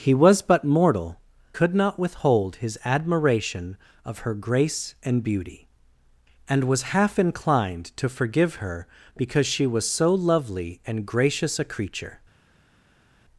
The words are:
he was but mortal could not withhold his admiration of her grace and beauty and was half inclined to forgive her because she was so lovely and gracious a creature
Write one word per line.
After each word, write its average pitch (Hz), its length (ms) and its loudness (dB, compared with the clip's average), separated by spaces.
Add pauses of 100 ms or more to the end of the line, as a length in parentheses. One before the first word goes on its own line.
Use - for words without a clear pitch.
he 135 140 4
was 180 260 8
but - 220 2
mortal 143 560 2 (360)
could 175 180 2
not 196 240 0
withhold 120 600 0
his 113 260 -6
admiration 127 920 0 (260)
of 113 240 -8
her 110 60 -2
grace 123 680 -2
and 123 220 -2
beauty 101 460 -6 (800)
and 139 160 2
was 131 260 -2
half 202 260 2
inclined 120 800 -2
to 131 140 -4
forgive 139 460 -2
her 85 300 -8 (300)
because 135 300 0
she - 200 -2
was 113 240 -2
so 170 240 2
lovely 123 720 -2
and 110 200 -6
gracious 131 520 0
a 151 60 -4
creature - 560 -8 (1200)